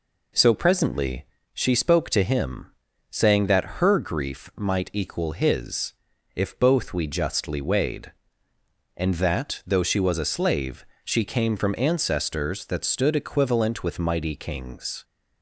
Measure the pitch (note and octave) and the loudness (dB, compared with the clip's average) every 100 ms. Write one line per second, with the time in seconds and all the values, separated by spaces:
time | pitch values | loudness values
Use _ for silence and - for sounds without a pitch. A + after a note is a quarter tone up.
0 | _ _ _ - A#2+ A2 E3+ F#3+ C#3 B1+ | _ _ _ 2 4 4 2 4 0 0
1 | C2+ B1+ - _ _ - - B2 - E3+ | -2 -4 -10 _ _ -4 0 2 4 4
2 | - G#2 F#2+ B2+ C#2+ A#1 - _ _ _ | 4 0 2 0 0 -6 -12 _ _ _
3 | _ - A2 G#2 G2 F#2+ - - F#3 F#3+ | _ 2 4 4 6 2 2 0 2 2
4 | G#2 D#2+ C#2 C2 - - G2+ F#2+ F2+ G#2 | 0 -2 -2 -6 -14 -4 0 0 -2 -4
5 | F#2+ - E2 E2 D3+ C#2+ A1+ - - _ | -4 -2 -4 0 0 0 -4 -8 -8 _
6 | _ _ _ - F#2 - B2 C3+ - F2+ | _ _ _ -4 -4 2 4 4 0 -4
7 | D#2 D2+ D2+ - - D2+ C#2+ G2+ C#2+ G#1+ | -2 -2 -2 -4 -4 -4 0 0 0 -4
8 | G#1 _ _ _ _ _ _ _ _ - | -14 _ _ _ _ _ _ _ _ -4
9 | F#2 E2+ F2+ F#2 D3 - - F#2+ F2 G#2+ | -2 2 2 0 -4 -10 -2 0 2 2
10 | F#2 E2 D2 - F3+ D#2+ C2 A#1+ - _ | 2 0 -2 -2 -2 0 -4 -10 -18 _
11 | - A#2 G#2+ B2 A2+ G#2 G2+ - C3+ E3+ | -2 -2 0 0 0 0 0 0 0 0
12 | - D2+ - D#2 D2 F#2+ - - - - | 0 -2 -2 -2 -4 -4 -6 -4 -4 0
13 | C3+ D3+ - - C3 A#2 A2 A#2 E2+ - | 0 0 -2 -2 2 2 0 0 -4 -2
14 | E2+ E2+ D#2 D2 - C#2+ B1+ A#1+ - - | -2 0 -2 -6 -6 -8 -8 -10 -12 -12
15 | - _ _ _ | -16 _ _ _